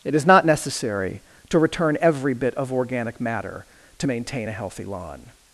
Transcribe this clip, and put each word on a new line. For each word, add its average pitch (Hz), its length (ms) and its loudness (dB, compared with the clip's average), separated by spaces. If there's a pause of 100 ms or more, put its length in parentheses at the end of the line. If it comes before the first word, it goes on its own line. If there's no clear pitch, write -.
It 147 120 -2
is 147 100 2
not 180 220 8
necessary 107 760 0 (280)
to 170 100 4
return 160 400 2
every 143 340 2
bit 120 220 -2
of 135 160 -4
organic 123 480 -4
matter 110 460 -6 (320)
to 143 100 -2
maintain 120 440 -4
a 110 40 -6
healthy 101 320 -8
lawn. 90 480 -12 (240)